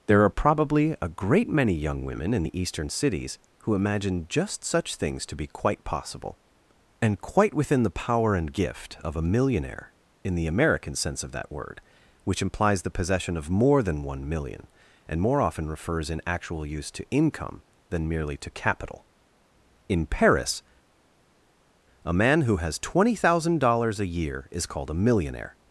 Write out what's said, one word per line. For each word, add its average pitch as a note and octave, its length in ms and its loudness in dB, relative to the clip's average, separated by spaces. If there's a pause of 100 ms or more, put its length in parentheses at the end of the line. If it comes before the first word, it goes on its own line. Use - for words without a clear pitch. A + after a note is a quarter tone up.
There G#2 160 8
are G2+ 60 8
probably D3+ 720 2
a F2 80 -2
great A2 400 0
many B2 240 2
young D2 300 -2
women C2+ 300 -4
in G2 100 0
the D#2 180 -4
Eastern E2 300 -4
cities D2+ 480 -2 (260)
who A2 120 2
imagine F#2+ 540 0
just F#3 340 -4
such - 320 -2
things C#2 300 -4
to - 100 -10
be D2 100 -6
quite - 380 -2
possible, - 560 -8 (640)
and G#2+ 180 2
quite - 340 2
within C#3 300 2
the G#2 80 2
power A2+ 420 0
and D#2+ 200 0
gift - 500 -4
of D#2+ 140 -4
a E2 40 -2
millionaire, F#2+ 720 0 (300)
in F#2 120 -2
the E2 120 0
American F2 480 0
sense - 280 -4
of C2 100 -12
that - 180 -10
word, - 300 -10 (420)
which F#2+ 180 0
implies G2+ 420 2
the F2+ 80 -4
possession F2+ 440 -2
of D#2 140 -6
more B2+ 340 4
than D2+ 200 -2
one C#2 240 -8
million, C#2+ 400 -6 (400)
and E2 140 -2
more C3 200 2
often E2 260 0
refers D#2 420 -4
in D#2+ 160 -4
actual E2+ 400 -4
use D2 260 -8
to - 200 -10
income C#3+ 500 0 (280)
than D#2+ 200 -2
merely D#2 280 -2
to - 120 -12
capital. - 560 -4 (840)
In E2+ 160 2
Paris, - 580 2 (1400)
a D#2+ 80 -2
man C3 300 4
who A2+ 140 2
has D#2+ 220 -4
twenty G#3+ 360 2
thousand E3+ 460 2
dollars A#2 400 2
a G2 60 0
year D2+ 440 -4
is - 160 -6
called C#2+ 240 -6
a D2+ 40 -4
millionaire. E2 600 0 (140)